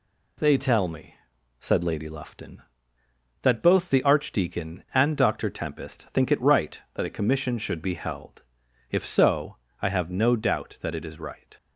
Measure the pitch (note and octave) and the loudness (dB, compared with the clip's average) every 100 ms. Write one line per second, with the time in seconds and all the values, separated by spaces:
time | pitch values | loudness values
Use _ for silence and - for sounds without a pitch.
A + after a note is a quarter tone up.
0 | _ _ _ _ D3+ C3+ C3+ A2+ F2+ D#2 | _ _ _ _ 2 2 2 2 2 -6
1 | - _ _ _ _ _ - F#2 F2 D#2 | -14 _ _ _ _ _ 0 2 2 -2
2 | D#2 D#2 D#2 - D#2 - _ _ _ _ | -6 -10 -12 -14 -16 -16 _ _ _ _
3 | _ _ _ _ C3 A#2 E3+ F#3 - C3+ | _ _ _ _ 0 4 4 4 2 2
4 | C#3 C#3+ - - F2+ - D#2+ D#2+ _ C3 | 4 2 2 -2 -2 -4 -8 -10 _ 0
5 | D3 C#3+ A#2 - G#2 - D#2 - C#2+ - | 0 2 0 2 -6 -4 -8 -6 -12 -12
6 | - - B2+ D3 C3+ B2+ D#2 - _ - | -4 -2 2 2 4 2 0 -12 _ -6
7 | F2+ - G2+ C3+ - A#2+ - E2+ F#2 F2 | -6 -2 0 0 -2 -4 -4 -2 -2 -4
8 | E2 C#2+ - _ _ _ _ _ _ G2 | -4 -6 -12 _ _ _ _ _ _ -4
9 | - - C#3 D#2+ D#2 - _ _ G2+ F#2+ | 0 4 4 4 -6 -12 _ _ -2 0
10 | F2 F#2 A#2 A#2+ A2 D#2 - - E2+ D#2+ | -2 0 2 2 0 -2 -4 -8 -6 -6
11 | D#2+ D#2+ D2+ - _ - _ | -8 -8 -10 -12 _ -20 _